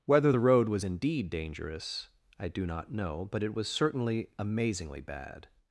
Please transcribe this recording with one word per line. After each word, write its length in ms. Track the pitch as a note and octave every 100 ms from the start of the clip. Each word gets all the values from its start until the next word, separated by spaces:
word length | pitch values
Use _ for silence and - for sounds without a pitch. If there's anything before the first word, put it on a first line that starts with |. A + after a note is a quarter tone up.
Whether 280 | - D3 D3
the 80 | B2+
road 300 | B2 B2+ A2
was 160 | G#2
indeed 460 | G2 F2 C#3 D#3+ F2+
dangerous 800 | E2 D#2 D#2 D#2+ D#2+ - - - _ _ _
I 100 | F#2
do 180 | G2 F2+
not 240 | E2 -
know, 360 | A2 F#2 D#2 G2
but 120 | G#2+
it 120 | G#2+
was 120 | A2 G#2
certainly 600 | - D#3 C#3 A#2 A2+ - -
amazingly 640 | G#2 G#2+ A#2 F#2 D#2+ C#2+
bad. 460 | C#2+ C#2+ C2+ E2 - _ _